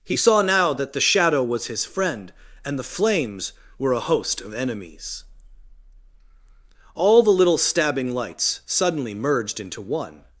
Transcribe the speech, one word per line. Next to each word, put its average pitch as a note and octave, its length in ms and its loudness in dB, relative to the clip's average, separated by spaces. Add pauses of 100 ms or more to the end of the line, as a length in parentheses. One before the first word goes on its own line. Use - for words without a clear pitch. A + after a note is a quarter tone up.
He - 120 -4
saw G#3+ 260 4
now F#3 320 2
that C3 200 -4
the C3+ 80 -4
shadow E3 420 2
was A#2+ 240 -4
his A2+ 180 -6
friend C3+ 460 -6 (340)
and C#3+ 120 -4
the C3 60 -6
flames D3 680 -4 (240)
were C3+ 160 0
a A#2 60 0
host - 420 -2
of G#2+ 120 -14
enemies. G#2 720 -8 (1700)
All A3 300 6
the G#3 80 6
little F3+ 260 6
stabbing C3+ 540 0
lights A#2 540 -4
suddenly D#3 480 -2
merged A2+ 460 -2
into F#2+ 220 -12
one. G2 400 -8 (180)